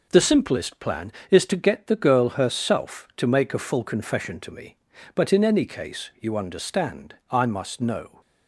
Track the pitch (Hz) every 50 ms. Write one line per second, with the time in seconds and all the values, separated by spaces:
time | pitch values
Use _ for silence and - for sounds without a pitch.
0 | _ _ - 180 - - 302 285 196 - 131 95 - - - _ - - 80 78
1 | 87 107 - - - _ 196 185 - - 196 175 - 196 220 - _ - 220 -
2 | - 151 131 127 123 120 - - 131 120 - - - - 208 - 135 - - -
3 | - _ _ - 143 123 123 139 135 - - 120 - - - 127 110 - - 107
4 | - - - 113 - - 92 80 - - - - - - _ _ _ _ _ -
5 | - - _ - 165 - 196 196 214 220 214 190 139 - - - 78 - - -
6 | - - _ _ - 110 107 104 98 90 85 - - - - 196 170 120 - -
7 | - - - _ _ _ - 123 127 120 104 95 92 - - - 120 117 110 -
8 | - - _ - _ _ _ _ _